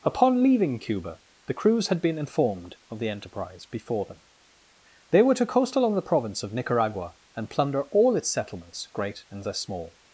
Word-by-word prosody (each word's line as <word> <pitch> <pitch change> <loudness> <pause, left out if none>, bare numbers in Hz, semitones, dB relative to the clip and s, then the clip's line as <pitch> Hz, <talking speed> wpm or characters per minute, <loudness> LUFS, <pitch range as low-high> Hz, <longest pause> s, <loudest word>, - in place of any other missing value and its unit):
Upon 255 -1 +4
leaving 205 - +4
Cuba, 105 -6 -6 0.3
the - - -3
crews 215 -1 +2
had 185 -4 0
been 165 -2 0
informed 95 -11 -2
of 115 - -11
the 115 - -2
enterprise 105 -1 -10
before - - -5
them. - - -19 0.9
They - - +8
were 260 +3 +5
to 245 0 +2
coast 255 +2 +1
along 240 -6 +3
the 185 - +1
province 125 - -1
of 100 +1 -8
Nicaragua 110 -6 -1 0.2
and 110 -1 -8
plunder 140 -1 0
all 215 - +4
its - - 0
settlements, 85 -1 -6
great 100 -1 -6
and 100 0 -13
small. 85 -4 -6
140 Hz, 180 wpm, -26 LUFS, -, 0.9 s, They